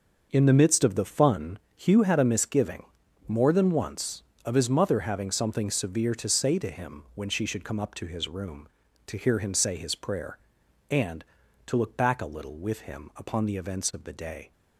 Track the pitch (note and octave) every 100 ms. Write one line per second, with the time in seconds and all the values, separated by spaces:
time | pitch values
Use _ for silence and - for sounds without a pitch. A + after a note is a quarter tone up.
0 | _ _ _ C3+ C3+ C3+ D#3+ - B2 G2
1 | G2 - D3 F#2 D#2 G2 _ _ - G#3+
2 | F#3+ D#3+ B2 A2+ - C#3+ A2+ - - _
3 | _ _ - A2+ C3+ F3+ F#3+ D#3 E2 C#2+
4 | - - _ _ - B2+ B2 C3+ G3 A#2+
5 | A2+ G2 G2 - A2+ A#2+ G2+ - G2+ G#2+
6 | A#2 A#2 - - C3+ F3+ G#2+ - D#2+ D2
7 | - - G2+ - G#2+ G2 - G#2+ G#2 -
8 | F2 E2+ D#2+ F2+ G2 C#2+ D2 _ _ _
9 | - G2+ B2+ A2 G2 F#2 G#2 F2+ F2+ -
10 | - F#2+ - - _ _ _ _ _ D3
11 | F#2+ E2 - _ _ _ - B2 A2 -
12 | B2 B2 D#2 D2+ C#2 D2+ G2 A2 - C#2+
13 | D2+ - - A2 G#2+ F#2+ F2+ F#2 - D#2+
14 | E2+ E2+ D#2+ D2+ - _ _